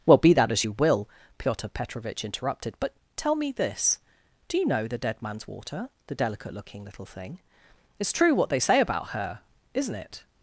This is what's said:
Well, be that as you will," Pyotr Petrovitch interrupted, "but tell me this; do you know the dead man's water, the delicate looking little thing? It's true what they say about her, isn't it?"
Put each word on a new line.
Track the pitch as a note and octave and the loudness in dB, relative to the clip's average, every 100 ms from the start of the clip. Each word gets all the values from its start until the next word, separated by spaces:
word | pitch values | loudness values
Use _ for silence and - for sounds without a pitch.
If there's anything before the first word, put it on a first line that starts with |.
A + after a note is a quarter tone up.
Well, | - C#3+ | 8 8
be | E3 | 10
that | D3 A2+ | 6 4
as | A2+ | 2
you | A2 | -2
will," | G#2 D#3 A2 G#2 - - _ | 2 2 2 -2 -16 -20 _
Pyotr | C3 A2+ G#2 | -4 -2 -6
Petrovitch | - A#2+ A#2+ A2+ - | -6 -8 -6 -8 -8
interrupted, | G#2+ F#2+ C3 - A2+ - | -8 -6 -6 -4 -8 -6
"but | C4+ _ _ - | -6 _ _ -6
tell | D4+ | -2
me | D4+ D4 | 0 -2
this; | B3 C3 - - - _ _ _ _ _ | -2 -4 0 -2 -2 _ _ _ _ _
do | F4 | 0
you | |
know | E4+ B2 A2+ | 2 0 -2
the | B2 | -4
dead | A#2 - | -4 -4
man's | G#2+ G#2+ - | -8 -10 -10
water, | G2 - D3 B3 _ - | -12 -10 -8 -10 _ -12
the | |
delicate | C#3 A#2 G2+ - | -2 -2 -2 -10
looking | G2+ - G#2 | -12 -12 -16
little | G2+ - | -16 -14
thing? | F#2+ - F#2+ F3+ _ _ _ - _ _ | -14 -12 -14 -14 _ _ _ -20 _ _
It's | G3+ | -6
true | - E4+ | 2 4
what | A#3+ - | 4 2
they | C3+ | 0
say | - C4+ | 2 2
about | G#3 F2 - | 2 -2 -6
her, | A2+ F#2+ F2+ _ _ _ | -6 -6 -8 _ _ _
isn't | - C4 | -6 -4
it?" | G#2 - - _ _ | -8 -10 -18 _ _